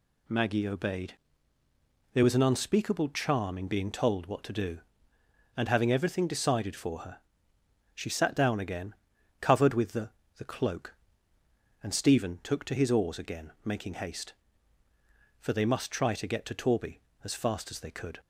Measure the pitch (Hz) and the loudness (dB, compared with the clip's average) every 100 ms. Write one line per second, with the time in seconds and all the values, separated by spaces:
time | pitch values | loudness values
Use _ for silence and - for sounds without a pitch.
0 | _ _ _ 113 113 104 101 98 104 95 | _ _ _ 0 0 0 -2 -4 -4 -4
1 | 92 - _ _ _ _ _ _ _ _ | -8 -14 _ _ _ _ _ _ _ _
2 | _ 123 123 123 131 127 - 208 208 190 | _ 4 6 6 4 4 4 2 2 0
3 | 147 - - 135 98 92 92 104 98 - | 0 -2 0 0 0 -4 -2 -2 -2 2
4 | 127 95 87 101 - 104 92 82 _ _ | 2 2 -4 -10 -6 -4 -4 -6 _ _
5 | _ _ _ _ _ - 117 120 120 131 | _ _ _ _ _ -4 2 2 4 2
6 | 170 185 175 151 - 120 98 - 90 82 | 0 0 -2 0 0 0 -2 -6 -8 -8
7 | 90 90 _ _ _ _ _ _ _ - | -12 -16 _ _ _ _ _ _ _ -12
8 | - - 165 - 131 107 95 90 95 - | -8 0 0 4 2 2 -4 -6 -8 -14
9 | _ _ _ _ - 127 139 113 113 117 | _ _ _ _ 4 6 6 4 -2 -4
10 | 107 _ _ - - - 117 85 - _ | -8 _ _ -16 -14 -4 -2 -2 -12 _
11 | _ _ _ _ _ _ _ _ 107 - | _ _ _ _ _ _ _ _ -6 2
12 | 143 131 95 87 - 143 - 131 131 120 | 6 6 4 -8 -4 -4 -2 0 4 4
13 | 85 80 87 82 80 _ 107 104 98 85 | 2 -6 -10 -10 -12 _ -6 -4 -6 -6
14 | 92 78 - _ _ _ _ _ _ _ | -8 -8 -14 _ _ _ _ _ _ _
15 | _ _ _ _ - 107 107 123 - - | _ _ _ _ -4 0 2 0 -4 -2
16 | 127 101 101 113 - - 131 117 82 - | 0 0 -4 -6 -6 -2 2 2 0 -12
17 | _ _ 101 - 120 101 - - 82 - | _ _ -12 -4 -4 -4 -8 -12 -12 -12
18 | 87 - | -12 -12